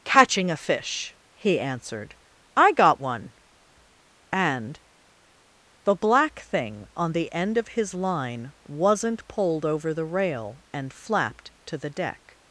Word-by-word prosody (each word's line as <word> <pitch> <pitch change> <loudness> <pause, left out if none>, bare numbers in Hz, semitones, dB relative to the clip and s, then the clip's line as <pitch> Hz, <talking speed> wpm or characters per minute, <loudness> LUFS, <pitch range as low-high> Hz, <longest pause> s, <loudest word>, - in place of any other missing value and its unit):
"Catching 225 -9 +7
a 160 - -2
fish!" - - -3 0.2
he - - +1
answered. 115 -5 -7 0.4
"I - - +9
got - - +6
one - - -6 1.0
and" 150 -8 -1 1.0
The 200 0 +4
black 265 +9 +3
thing 105 -4 -5
on 170 -1 -1
the 165 -1 -2
end 185 +7 -1
of 230 - 0
his 220 -5 -3
line 135 -10 -4 0.2
wasn't 210 +9 +1
pulled 165 -6 -1
over 155 +1 -1
the 160 0 -4
rail 160 - -3
and 135 -2 -8
flapped - - -3
to 160 - -7
the 150 +1 -8
deck. 145 - -8
165 Hz, 135 wpm, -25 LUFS, 135-195 Hz, 1.0 s, I